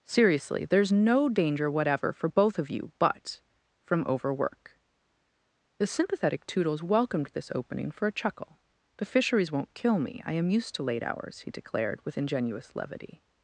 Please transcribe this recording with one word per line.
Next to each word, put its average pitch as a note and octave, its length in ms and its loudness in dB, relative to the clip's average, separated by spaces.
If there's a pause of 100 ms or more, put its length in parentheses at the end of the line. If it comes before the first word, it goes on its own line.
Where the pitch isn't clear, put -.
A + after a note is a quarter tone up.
Seriously, - 600 2
there's G3 260 4
no A#3 380 4
danger D3+ 400 2
whatever D3 420 0
for - 160 -4
both G3+ 320 4
of C#3+ 120 -4
you - 280 -6
but - 440 0 (420)
from E3+ 220 0
overwork." - 720 -4 (1000)
The G#3 80 2
sympathetic G3 600 -2
Toodles D#3+ 360 -2
welcomed F3+ 520 0
this - 200 -8
opening - 380 -6
for - 160 -4
a G#3+ 40 -2
chuckle. - 460 -6 (400)
"The G#3 80 -6
Fisheries G#3+ 460 2
won't C#3 220 -4
kill A3+ 260 0
me. - 260 -4
I D#3 80 -4
am E3+ 160 0
used A3+ 260 -2
to C#3+ 80 -6
late A#2+ 200 -2
hours," - 360 -6
he - 120 -10
declared, - 520 -4
with - 140 -6
ingenuous B2+ 580 -4
levity. - 460 -10 (220)